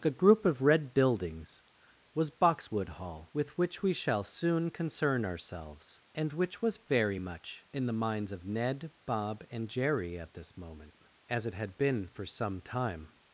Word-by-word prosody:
A 160 - +5
group 205 +9 +7
of 145 -8 +3
red 145 -2 +5
buildings 90 - +1 0.5
was 160 -1 +1
Boxwood 150 - +2
Hall 85 -3 -11
with 150 0 -2
which 175 +3 -1
we 190 -2 +4
shall 105 -10 0
soon 170 +9 0
concern 145 -7 0
ourselves, 80 -4 -8 0.2
and 155 -1 -2
which 180 +2 -1
was 225 -2 +1
very 115 - +2
much 90 -3 -9
in 135 -3 -1
the 120 - -1
minds 110 -2 -1
of 95 -2 -9
Ned, 130 +9 -2
Bob 110 -3 -3
and 115 -2 -5
Jerry 120 - 0
at 80 -2 -13
this 85 -1 -14
moment, 80 -4 -15 0.3
as 120 -1 -2
it 115 - -3
had 105 -4 -7
been 130 -9 +1
for 100 +2 -10
some 100 -4 -3
time. 95 -12 -4
115 Hz, 170 wpm, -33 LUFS, 95-150 Hz, 0.5 s, group